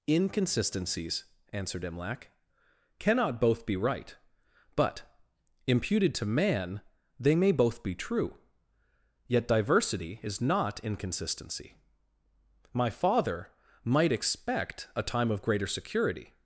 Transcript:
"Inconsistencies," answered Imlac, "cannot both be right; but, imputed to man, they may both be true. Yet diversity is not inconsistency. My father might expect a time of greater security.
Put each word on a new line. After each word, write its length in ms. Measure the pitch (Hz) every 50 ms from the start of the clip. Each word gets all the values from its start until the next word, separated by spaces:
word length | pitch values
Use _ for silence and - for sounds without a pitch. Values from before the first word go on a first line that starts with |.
| _
"Inconsistencies," 1160 | - 151 170 190 190 - 214 190 - - 117 101 - - 98 87 - - 90 82 82 - - - _ _ _ _ _ -
answered 300 | 101 95 - - 92 87
Imlac, 440 | 87 82 85 87 98 127 - - - _ _ _ _ _ _ _ _ _ _ _ _ _ _
"cannot 420 | - 202 226 254 233 156 123 113
both 240 | 123 117 113 - -
be 100 | - 101
right; 400 | 90 101 131 135 - - - - - _ _ _ _ _ _ _ _ _ _ _
but, 280 | - 139 90 - - - - _ _ _ _ _ _ _ _ _ _ _
imputed 480 | - 123 120 - - 202 220 196 165 -
to 100 | - 110
man, 560 | 101 110 139 190 214 143 101 92 87 95 107 - - _ _ _ _ _ -
they 160 | 120 139 156
may 160 | 170 190 202
both 320 | 175 127 120 120 113 - -
be 120 | 98 90
true. 420 | - - - 233 233 135 - - - _ _ _ _ _ _ _ _ _ _ _ _ _ _ _ _ _
Yet 200 | - 120 120 117
diversity 720 | - 117 110 104 113 160 214 - - - 90 82 82 98 - -
is 180 | 113 104 -
not 420 | 120 135 180 208 147 104 - - -
inconsistency. 920 | 110 104 - - 92 85 - 90 - - - - - - - - - - _ _ _ _ _ _ _ _ _ _ _ _ _ _ _ _ _ _ _ -
My 160 | 123 123 117
father 600 | - - - 185 220 254 165 113 87 87 95 - _ _ _ _ _ _ _
might 280 | 117 127 147 170 156
expect 760 | 127 104 - - - - - - 254 - - - - - - - _
a 80 | 117 -
time 280 | - - 120 120 113
of 100 | 107 95
greater 260 | - - 104 101 101
security. 640 | 90 - - - - - 220 233 131 87 64 - - _ _ _